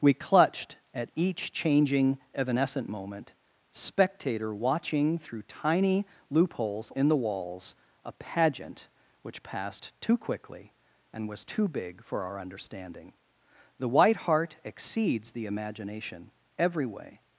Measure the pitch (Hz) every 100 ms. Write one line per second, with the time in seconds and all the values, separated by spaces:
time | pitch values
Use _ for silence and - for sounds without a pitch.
0 | 143 135 - 190 156 - - - _ 131
1 | 117 - 185 170 - - 160 147 143 139
2 | 135 135 _ - 127 120 135 139 117 107
3 | 98 101 - _ _ _ _ - - -
4 | 185 - 139 113 110 104 120 143 - 147
5 | 151 165 - 113 - - 151 175 196 190
6 | 202 - _ 151 180 - 110 104 113 135
7 | 143 151 113 98 90 92 - - _ _
8 | 117 - - 170 160 - 78 85 - _
9 | _ _ 117 - - 104 98 - - _
10 | - 233 - 113 - 90 - _ _ _
11 | _ 110 107 104 - - 202 135 90 90
12 | - 113 92 98 92 92 - 101 92 85
13 | 87 _ _ _ _ _ _ _ 127 131
14 | 196 226 - 156 165 - 113 - - 220
15 | 214 117 110 120 107 104 107 104 101 107
16 | - 87 87 _ _ - 175 170 127 95
17 | 87 - _